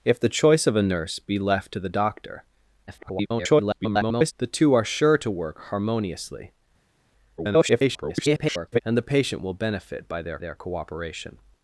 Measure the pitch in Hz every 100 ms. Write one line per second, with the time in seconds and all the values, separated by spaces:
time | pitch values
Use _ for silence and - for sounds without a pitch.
0 | - 120 117 - 151 156 - 107 98 90
1 | 80 - - 101 98 98 - 101 92 98
2 | 107 - - - _ _ _ _ - -
3 | - 92 104 117 104 151 104 - 110 104
4 | 110 113 156 - 120 - 156 123 107 -
5 | 151 151 113 90 80 - - 101 104 113
6 | 98 76 - 53 - _ _ _ _ _
7 | _ _ _ - 104 127 - 120 135 -
8 | - - 147 151 151 - 82 - 110 117
9 | 117 143 127 - 95 92 110 101 - 64
10 | - 82 85 76 85 73 92 87 78 80
11 | 82 - - - _ _